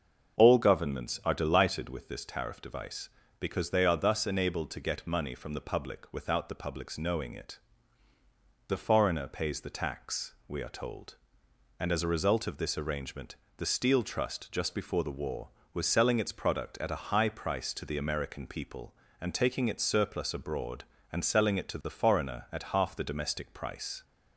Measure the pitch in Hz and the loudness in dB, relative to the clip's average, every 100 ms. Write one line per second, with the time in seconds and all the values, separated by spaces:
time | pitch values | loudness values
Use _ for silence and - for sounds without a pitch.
0 | _ _ _ - 117 123 107 87 80 67 | _ _ _ 10 10 12 8 6 2 -2
1 | 60 - 82 78 80 87 95 - - 64 | -6 -2 0 2 4 6 6 2 -8 -12
2 | - 62 - - 58 - 64 65 50 - | -10 -10 -8 -6 -6 -8 -10 -10 -8 -10
3 | - _ _ _ 82 - 85 92 90 82 | -12 _ _ _ -4 -2 0 4 4 4
4 | 101 107 104 98 92 85 78 - 76 76 | 2 2 0 0 0 0 -4 -4 -4 -4
5 | - 85 71 64 78 73 - 87 69 - | -2 -2 -2 -8 -6 -6 -2 -4 -4 -10
6 | - 76 - 85 - - 73 69 64 - | -10 -8 -2 -2 -2 -8 -6 -8 -10 -4
7 | 82 85 64 53 - - _ _ _ _ | -2 -2 -4 -10 -14 -18 _ _ _ _
8 | _ _ _ _ _ _ - 95 - 110 | _ _ _ _ _ _ -6 -4 4 6
9 | 101 80 67 - 78 71 - - 78 60 | 6 2 -4 -4 -4 -4 -8 -4 -6 -6
10 | - - - _ - 73 58 - 62 52 | -8 -8 -8 _ -8 -6 -6 -8 -8 -8
11 | - - _ _ _ _ _ _ 87 85 | -16 -20 _ _ _ _ _ _ 0 0
12 | 85 82 95 113 - 71 80 - 76 71 | 2 2 4 2 0 -4 -4 -2 -2 -4
13 | 67 69 64 - _ _ 82 - 127 135 | -6 -10 -12 -16 _ _ -4 0 2 2
14 | 110 - 65 - - 90 87 107 - 90 | 2 -4 -4 -6 -6 -4 -2 -4 -2 -2
15 | 73 69 69 60 55 _ _ 87 - 113 | 0 -4 -4 -6 -10 _ _ -4 2 4
16 | 120 120 104 - 92 71 62 - 80 78 | 4 2 -2 -2 0 0 -4 -6 -6 -6
17 | - 104 110 - - 69 - - 76 73 | 0 2 2 -2 -4 -4 -6 -8 -4 -2
18 | 73 76 69 - 65 82 69 65 58 _ | 0 -2 -4 -8 -8 -8 -8 -10 -12 _
19 | _ _ 87 - 127 - 120 - - 107 | _ _ -8 0 0 0 -2 -2 0 2
20 | 101 - - 76 78 73 62 62 - _ | 2 -2 -6 -6 -4 -4 -4 -8 -14 _
21 | _ 87 - 110 107 98 - 80 78 - | _ -4 2 4 4 0 -4 -6 -8 2
22 | 113 95 67 60 - 80 - 98 92 - | 4 4 0 -8 -8 -10 -2 0 0 -2
23 | 76 76 73 - - - 58 50 - - | -6 -4 -4 -6 -10 -10 -10 -8 -10 -12
24 | _ _ _ | _ _ _